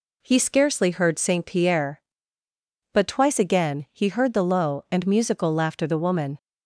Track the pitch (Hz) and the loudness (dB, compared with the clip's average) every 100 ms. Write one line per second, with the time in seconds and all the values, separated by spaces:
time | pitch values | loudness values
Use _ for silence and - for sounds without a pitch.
0 | _ _ _ 254 - 269 277 - 180 170 | _ _ _ 0 2 2 2 2 -2 2
1 | 170 156 - 175 - 180 175 170 143 147 | 0 0 -2 -2 -2 -2 0 0 -2 -8
2 | _ _ _ _ _ _ _ _ _ 214 | _ _ _ _ _ _ _ _ _ 0
3 | 196 - 277 277 180 185 160 143 - _ | 0 2 2 2 0 2 0 -4 -10 _
4 | 202 214 262 214 180 185 156 143 _ 185 | -2 0 0 0 0 0 0 -4 _ -2
5 | 180 208 233 208 165 156 160 - 156 160 | 2 0 0 -2 0 0 -2 -4 -4 -2
6 | 175 180 151 143 _ _ | -2 -2 -4 -8 _ _